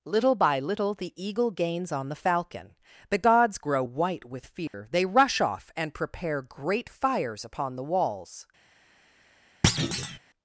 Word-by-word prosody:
Little 250 Hz, +5 st, +3 dB
by 145 Hz, -, +3 dB
little 200 Hz, +8 st, -2 dB
the 180 Hz, -3 st, -9 dB
eagle 225 Hz, +4 st, 0 dB
gains 170 Hz, -1 st, -3 dB
on 135 Hz, -2 st, -4 dB
the 150 Hz, -, -6 dB
falcon. 175 Hz, +1 st, -2 dB, 0.4 s
The 205 Hz, -, +2 dB
gods 230 Hz, -1 st, +6 dB
grow 140 Hz, -3 st, 0 dB
white 155 Hz, +7 st, -2 dB
with 125 Hz, +1 st, -13 dB
fear; 105 Hz, -, -10 dB
they 175 Hz, +1 st, +3 dB
rush 260 Hz, +8 st, +5 dB
off -, -, -1 dB
and 160 Hz, -2 st, -4 dB
prepare 160 Hz, -2 st, -4 dB
great 175 Hz, -, -4 dB
fires 245 Hz, -, -2 dB
upon 130 Hz, +2 st, -6 dB
the 130 Hz, -, -7 dB
walls. 170 Hz, +3 st, -2 dB
175 Hz, 145 wpm, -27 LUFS, 140-205 Hz, 0.4 s, gods